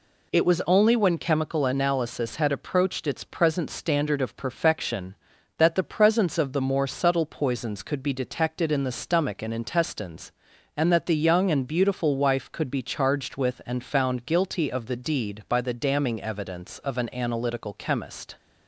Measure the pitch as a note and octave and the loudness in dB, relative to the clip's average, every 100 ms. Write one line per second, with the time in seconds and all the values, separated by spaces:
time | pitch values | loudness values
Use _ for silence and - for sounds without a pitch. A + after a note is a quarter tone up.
0 | _ _ _ E3+ D3+ E3+ - F#3 G#3+ A#3+ | _ _ _ 2 4 2 4 4 4 4
1 | G3+ E3+ - D#3 D#3 D#3+ C3+ C3+ C#3 C3+ | 2 2 0 0 0 0 0 2 0 0
2 | A#2+ - A#2 - D3 C#3 - F3+ F#3 - | -2 -2 -6 0 0 0 0 0 0 -2
3 | D3+ C3 - - E3 D#3 C3+ - - C#3+ | -4 -4 -10 0 2 2 -6 -6 -2 0
4 | D3 C#3+ B2+ - C3 - D#3+ D#3+ - G#2 | 0 0 -2 -4 -8 2 2 2 -4 -4
5 | F#2 - _ _ _ - D#3+ E3 - - | -6 -12 _ _ _ 2 2 4 -4 4
6 | G#3+ A3 F3+ - C#3 C3+ C3 C3+ C3+ - | 4 4 0 2 0 0 0 0 -2 2
7 | F3 F3 D#3 - C3+ A#2+ A#2 G#2 - C#3 | 2 2 -2 -2 -2 0 -4 -6 -6 -4
8 | C#3 C3 A#2+ - D#3+ - D#3+ C#3+ C3+ - | -2 -4 -6 -2 -2 0 0 0 -2 -6
9 | - E3+ C#3 G2 A2+ A2+ A2+ F3 E3 - | 0 0 0 -4 -4 -4 -2 0 -2 -4
10 | F#2 D#2 - _ _ _ _ - E3 E3+ | -10 -10 -16 _ _ _ _ -2 2 2
11 | E3 D#3+ D#3+ F3 G3 C#3+ B2+ D#3+ F#3+ F#3 | 2 2 4 4 2 0 0 2 2 2
12 | D#3 C#3 C#3 C3+ - - C#3 C3+ - - | 0 2 2 2 -2 -6 -2 -2 -4 0
13 | C3+ C#3+ - - B2+ - - B2 - C#3 | 0 0 -4 -2 -2 -2 -6 -6 -2 0
14 | C3 B2+ - E3+ F#3+ - D3 B2 A2+ B2 | 0 -2 0 0 0 -2 -2 -2 -4 -6
15 | B2+ D3 G#2+ G#2 - B2 B2 B2 C#3 C#3+ | -2 -2 -2 -6 -2 -2 -2 -2 0 0
16 | C#3 A2+ A2 G2+ F#2+ F2+ F2+ - C#3 B2 | 0 -2 -4 -4 -6 -8 -10 -8 -6 -4
17 | A#2+ B2+ B2 A#2+ A#2+ A#2 G#2 - - C3 | -4 -2 -2 -2 -2 -4 -8 -8 -2 -2
18 | D#2 - - - _ _ | -4 -12 -16 -20 _ _